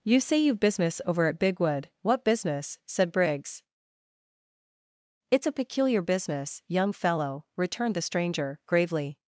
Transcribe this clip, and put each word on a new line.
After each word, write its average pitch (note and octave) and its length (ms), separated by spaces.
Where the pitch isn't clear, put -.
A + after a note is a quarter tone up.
"You A#3 160
say D4+ 200
you've C#4+ 200
business F#3+ 460
over E3+ 220
at D#3+ 100
Bigwood. E3+ 520
What A#3 220
business?" E3+ 640
said F3+ 240
Briggs. D#3+ 500
"It's C4+ 160
a D4 100
peculiar B3+ 460
business, D#3+ 640
young F#3 260
fellow," D3+ 640
returned G3 400
the E3+ 80
stranger, E3 640
gravely. E3 500